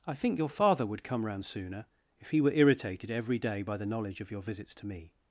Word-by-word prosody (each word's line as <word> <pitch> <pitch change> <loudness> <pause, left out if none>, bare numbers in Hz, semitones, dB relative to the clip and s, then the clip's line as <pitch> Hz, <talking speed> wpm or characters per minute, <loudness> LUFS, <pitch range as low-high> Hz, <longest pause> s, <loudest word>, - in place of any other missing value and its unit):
I 155 - -3
think 230 - 0
your 155 -2 0
father 185 - +4
would 105 0 -7
come 125 -4 -3
round 100 -2 -6
sooner, 100 +2 -8 0.3
if - - -17
he 155 -1 +5
were 145 0 +5
irritated 115 -8 +4
every 120 +1 -1
day 110 -4 -3
by 105 +1 -4
the 105 - -7
knowledge 105 -2 -4
of 105 0 -11
your 100 -2 -7
visits 105 0 -9
to 105 - -12
me. 85 -5 -12
110 Hz, 250 wpm, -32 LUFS, 100-135 Hz, 0.3 s, he